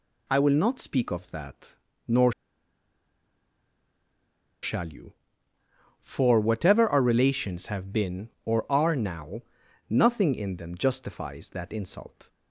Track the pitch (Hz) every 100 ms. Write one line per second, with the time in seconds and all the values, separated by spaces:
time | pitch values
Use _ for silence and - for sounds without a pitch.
0 | _ _ _ 139 143 143 202 269 - 147
1 | 113 90 - 78 69 - - _ _ _
2 | - 120 123 - _ _ _ _ _ _
3 | _ _ _ _ _ _ _ _ _ _
4 | _ _ _ _ _ _ - 101 85 65
5 | 80 _ _ _ _ _ _ _ _ _
6 | _ - 127 117 107 113 175 208 226 143
7 | 123 117 135 135 104 87 - 101 95 110
8 | 95 90 110 _ - 113 - 139 160 147
9 | 101 82 80 101 _ _ _ _ _ 117
10 | 220 233 175 - 98 90 85 87 131 -
11 | 104 - 76 69 - 92 87 107 98 -
12 | - _ - _ _